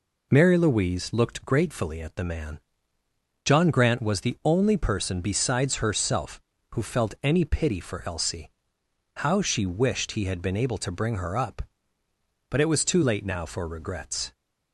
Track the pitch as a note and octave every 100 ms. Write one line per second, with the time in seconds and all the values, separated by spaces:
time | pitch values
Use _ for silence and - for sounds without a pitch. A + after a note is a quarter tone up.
0 | _ _ _ B2+ F3+ F3 E3 A2 F2+ F2+
1 | - A2 A#2 - - C3+ E3+ - E2+ D#2+
2 | E2+ - F2 E2 D#2 D#2+ _ _ _ _
3 | _ _ _ _ - C#3+ F3 C3 A#2+ A#2+
4 | G#2+ G#2 B2 - D#3+ F3 G3+ G#3 - F#2+
5 | - F#2 F#2+ F#2 - B2 C#3 - A2 F#2+
6 | - G#2+ C#2 - _ _ _ - A2 B2+
7 | A2+ - C#3 F3 D#3 - D#3 F#2 - F2
8 | - E2+ - E2+ D#2+ _ _ _ _ _
9 | _ - C#3+ G3+ F3+ - F#2+ F2+ B2+ G2+
10 | - A2+ F#2 F2+ F#2 F#2+ C3 G#2 - F2
11 | A2 A2+ F2 G#2 A#2+ - - _ _ _
12 | _ _ _ _ _ B2+ D#3+ D3+ - F3+
13 | C3+ G#2 G2+ F2+ E2 - E2+ D#2+ F2 F2+
14 | - - - _ _ _ _